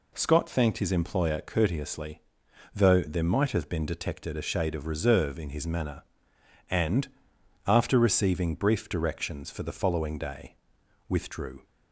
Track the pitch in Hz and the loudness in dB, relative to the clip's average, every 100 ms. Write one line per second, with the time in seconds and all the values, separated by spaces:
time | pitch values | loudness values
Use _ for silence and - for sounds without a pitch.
0 | _ - - 160 - - 117 - 90 90 | _ -8 4 4 4 2 2 2 0 2
1 | 82 95 82 76 - 113 104 82 73 - | 2 0 0 0 -2 2 2 0 -6 -8
2 | 76 76 _ _ _ - - 101 98 92 | -10 -12 _ _ _ -20 -16 4 6 6
3 | - 87 82 117 143 95 - 82 78 85 | 4 -2 0 2 2 -2 -2 -4 -2 -4
4 | - - 82 76 - 95 80 76 78 78 | -6 -6 -8 -6 -4 -2 -2 -4 -6 0
5 | 110 104 73 71 73 73 82 85 76 71 | 4 4 2 -4 -8 -6 -4 -4 -4 -8
6 | _ _ _ _ _ _ _ 90 80 107 | _ _ _ _ _ _ _ -2 0 -2
7 | - _ _ _ _ _ - 110 - 127 | -4 _ _ _ _ _ 2 2 4 2
8 | 117 - 98 87 87 80 101 110 - 85 | 2 2 0 0 -2 0 0 0 -2 -2
9 | 80 - - 76 71 - 85 - 95 87 | -2 -4 -10 -8 -10 -8 -8 -2 -2 0
10 | 78 78 73 71 - _ _ _ _ _ | -4 -6 -8 -10 -16 _ _ _ _ _
11 | _ 90 - - 69 65 _ _ _ | _ -2 -2 -10 -10 -10 _ _ _